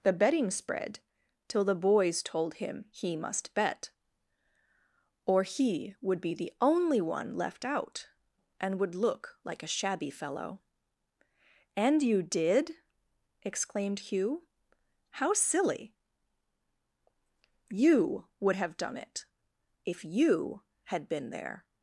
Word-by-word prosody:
The 190 - +5
betting 215 - +4
spread 195 +3 -4 0.5
till 210 -4 +2
the 200 0 +3
boys 185 -2 +4
told 160 -1 -3
him 220 - -7
he 185 -6 -4
must 160 - -4
bet, - - 0 1.3
or 190 0 +5
he 200 0 -1
would 185 -2 0
be 170 0 -3
the 170 0 -6
only 300 - +5
one 165 - -4
left - - -4
out, - - -3 0.5
and 190 0 -2
would 195 -3 -1
look 470 - -1
like - - -8
a - - -3
shabby 190 -7 -1
fellow. 145 +7 -8 1.1
"And 270 +9 +5
you 215 -8 +4
did?" 265 - +2 0.7
exclaimed 200 0 -3
Hugh. 230 - -1 0.7
"How - - +3
silly!" 385 -3 +3 1.7
"You 325 - +4
would 195 -1 +3
have 175 -3 -3
done - - -5
it, - - -9 0.6
if 175 0 -6
you 235 - +2 0.2
had - - -5
been - - -4
there." - - -9
200 Hz, 120 wpm, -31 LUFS, 180-265 Hz, 1.7 s, The